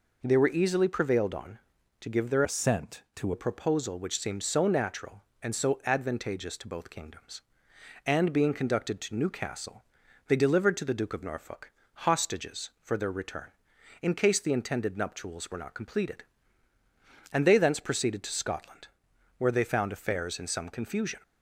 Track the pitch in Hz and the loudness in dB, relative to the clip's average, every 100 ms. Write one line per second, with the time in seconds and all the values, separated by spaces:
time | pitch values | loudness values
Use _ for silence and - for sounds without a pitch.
0 | _ _ 127 131 139 156 185 185 185 - | _ _ 4 6 6 4 2 4 2 2
1 | 143 120 101 78 82 110 _ _ _ _ | 2 4 2 -4 -12 -18 _ _ _ _
2 | 120 113 120 135 143 - 139 101 73 - | -2 0 2 2 2 2 2 0 -2 -18
3 | _ - 101 87 - - 165 156 117 90 | _ -6 -4 -2 -4 -2 0 0 -2 -6
4 | 92 - 110 98 - 151 190 160 101 - | -6 -4 -4 -4 0 2 4 2 0 -6
5 | - - _ _ 120 110 135 135 - 135 | -14 -18 _ _ -6 0 2 2 0 0
6 | 127 120 110 95 90 - - 85 - - | 0 -4 -4 -6 -8 -10 -10 -10 -10 -14
7 | 80 - _ - _ _ _ - - - | -16 -18 _ -18 _ _ _ -20 -20 -8
8 | - 147 175 147 147 143 127 120 - 104 | 0 2 4 4 2 2 2 0 0 -8
9 | - 104 175 - 73 - - - _ _ | -4 -2 -2 -2 -8 -8 -14 -16 _ _
10 | _ - - 131 139 170 202 185 131 113 | _ -20 0 4 6 6 4 2 -2 -2
11 | 107 92 90 78 - - - _ _ - | -2 -4 -6 -10 -10 -14 -16 _ _ -2
12 | - 165 - 92 - - - _ - 110 | 0 2 0 -4 -6 -10 -12 _ -4 -2
13 | 101 95 92 - - _ _ _ - - | -2 -4 -6 -10 -12 _ _ _ -20 -4
14 | 170 175 202 196 156 127 - 123 110 95 | -2 4 2 4 0 0 0 -2 -2 -2
15 | 95 - 95 85 - 90 71 - 113 214 | -6 -6 -12 -10 -10 -10 -10 -12 -4 -4
16 | 190 - - _ _ _ _ _ _ _ | -4 -8 -16 _ _ _ _ _ _ _
17 | _ - - 139 143 214 156 147 - 131 | _ -20 -4 2 6 6 6 2 -2 0
18 | 120 107 - - - 82 - - - _ | 0 -2 -8 -6 -4 -6 -8 -20 -20 _
19 | _ _ _ _ 123 120 113 117 101 92 | _ _ _ _ 2 2 2 0 0 -2
20 | - 95 85 - 90 - 85 - 113 208 | -2 -2 -4 -8 -6 -6 -6 -8 -4 -2
21 | 208 - _ _ | -4 -6 _ _